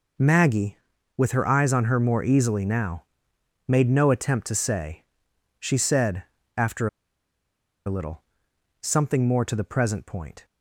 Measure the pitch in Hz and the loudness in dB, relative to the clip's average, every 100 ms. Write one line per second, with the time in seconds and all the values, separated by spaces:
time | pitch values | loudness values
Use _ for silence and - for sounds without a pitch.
0 | _ - 135 170 165 107 101 - _ _ | _ 0 2 4 4 2 -4 -8 _ _
1 | _ - 127 131 - 139 143 127 117 127 | _ -2 0 0 0 2 2 2 2 0
2 | 120 117 110 139 120 104 98 117 101 85 | 2 0 2 2 2 -2 -2 -2 -4 -8
3 | _ _ _ _ _ _ - 127 123 135 | _ _ _ _ _ _ 0 2 4 4
4 | 147 123 - 127 - 104 - 98 78 82 | 4 2 0 -4 -2 -6 -2 -4 -6 -12
5 | _ _ _ _ _ _ - 131 - 143 | _ _ _ _ _ _ -4 -2 0 2
6 | 113 92 - _ _ - 117 - 110 _ | 0 -4 -12 _ _ -4 -4 -2 -6 _
7 | _ _ _ _ _ _ _ _ 101 95 | _ _ _ _ _ _ _ _ -6 -4
8 | 78 80 _ _ _ _ _ _ - 156 | -6 -10 _ _ _ _ _ _ -2 -2
9 | 147 135 123 123 117 110 - - 117 101 | 0 0 2 0 -2 -4 -4 -2 -2 -4
10 | - 95 76 - _ _ | -8 -12 -12 -16 _ _